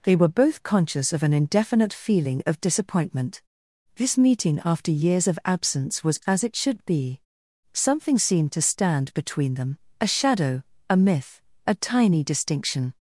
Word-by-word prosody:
They 190 Hz, -3 st, +5 dB
were 175 Hz, -1 st, +5 dB
both 260 Hz, -, +2 dB
conscious 165 Hz, -7 st, 0 dB
of 160 Hz, -, -2 dB
an 150 Hz, -1 st, +2 dB
indefinite 210 Hz, +8 st, +2 dB
feeling 150 Hz, -, -1 dB
of 160 Hz, -2 st, -1 dB
disappointment. 165 Hz, -8 st, -2 dB, 0.6 s
This 255 Hz, +2 st, 0 dB
meeting 235 Hz, -12 st, +3 dB
after 165 Hz, -1 st, -1 dB
years 175 Hz, +4 st, +2 dB
of 180 Hz, -4 st, +1 dB
absence 170 Hz, -6 st, -1 dB
was 155 Hz, -2 st, 0 dB
as 190 Hz, +1 st, +1 dB
it 235 Hz, -1 st, -3 dB
should 270 Hz, -7 st, -2 dB
be. 135 Hz, -6 st, -3 dB, 0.5 s
Something 285 Hz, 0 st, +2 dB
seemed 170 Hz, -7 st, +2 dB
to 160 Hz, -, -3 dB
stand 150 Hz, -6 st, +1 dB
between 145 Hz, -3 st, -3 dB
them 130 Hz, +3 st, -6 dB, 0.2 s
a 225 Hz, -, +1 dB
shadow, 165 Hz, -, +1 dB, 0.3 s
a 195 Hz, -, +3 dB
myth, 185 Hz, -8 st, +1 dB, 0.2 s
a -, -, +2 dB
tiny 205 Hz, -7 st, +2 dB
distinction. 140 Hz, -3 st, -2 dB
170 Hz, 155 wpm, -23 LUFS, 145-210 Hz, 0.6 s, They